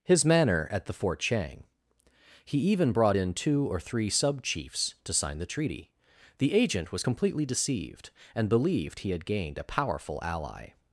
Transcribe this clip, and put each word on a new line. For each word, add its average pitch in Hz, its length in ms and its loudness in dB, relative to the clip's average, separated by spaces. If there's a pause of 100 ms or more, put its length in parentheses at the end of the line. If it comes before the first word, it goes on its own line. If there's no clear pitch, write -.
His 180 220 4
manner 135 460 4
at 98 140 -4
the - 80 -8
Fort 87 260 -2
chang. 78 460 -2 (800)
He - 140 -4
even 175 340 2
brought 104 260 4
in 92 200 2
two 143 320 0
or 95 140 -2
three 110 280 -2
sub 139 340 0
chiefs - 600 -6
to 98 100 -6
sign 73 240 -2
the 85 80 -6
treaty. 135 440 -6 (480)
The 139 160 2
agent 202 380 2
was 92 100 -4
completely - 460 0
deceived 120 640 -4 (240)
and 110 160 0
believed 117 500 2
he 98 120 -2
had 85 140 -4
gained 85 320 -4
a 71 60 -8
powerful 90 580 -4
ally. 71 520 -8 (180)